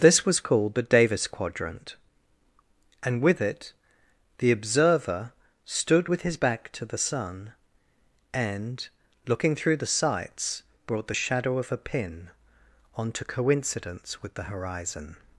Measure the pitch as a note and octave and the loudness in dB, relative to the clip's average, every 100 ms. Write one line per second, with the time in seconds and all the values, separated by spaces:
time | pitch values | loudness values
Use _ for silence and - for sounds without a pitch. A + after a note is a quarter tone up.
0 | D#3+ F3 - E3+ - A#2+ G#2 A2+ A#2+ A#2+ | 8 8 2 -2 2 2 2 -2 6 6
1 | A#2 G2+ - - F2+ - E2 F2+ - - | 8 2 -4 -4 -6 -4 -10 -10 -18 -20
2 | _ _ _ _ _ _ _ _ _ _ | _ _ _ _ _ _ _ _ _ _
3 | B2+ A#2+ D3+ F3+ G#2 - - _ _ _ | -4 2 4 4 0 -4 -16 _ _ _
4 | _ _ _ - B2 A2+ G#2+ B2 E3 D#3+ | _ _ _ 0 2 2 2 4 4 4
5 | - F2+ A#2 _ _ _ - - - E3 | 0 -6 -8 _ _ _ -10 -8 4 4
6 | F3 F3 F3+ D#3 C3 A2+ - - A2 A2 | 4 -2 -2 0 0 0 -8 -12 -8 -4
7 | - C#3 F#2+ F#2 G#2 _ _ _ _ _ | -4 -4 -6 -10 -14 _ _ _ _ _
8 | _ _ _ C3 A2 G2+ A2 B2+ - _ | _ _ _ -4 -2 -2 -6 -8 -14 _
9 | _ _ - A#2 D#3+ D3 - D#3 E3 - | _ _ -2 2 2 2 0 0 0 0
10 | D#3 G2 - - - - _ _ - A2 | 0 -2 -6 -8 -8 -8 _ _ -6 -4
11 | - G#2+ - B2+ B2+ B2+ B2 B2 - C#3+ | -4 -6 -2 -2 0 -2 -2 -6 -4 -4
12 | F#2+ E2 F2 _ _ _ _ _ _ - | -4 -10 -16 _ _ _ _ _ _ -6
13 | A2+ - - - B2+ C#3+ C3+ - F2+ F2+ | -6 -6 -8 -2 2 2 0 -8 -8 -12
14 | - - G2+ - F#2+ G2 F#2 F2+ F2 D#2+ | -12 -12 -12 -10 -10 -8 -8 -8 -8 -10
15 | D2+ E2 _ | -14 -16 _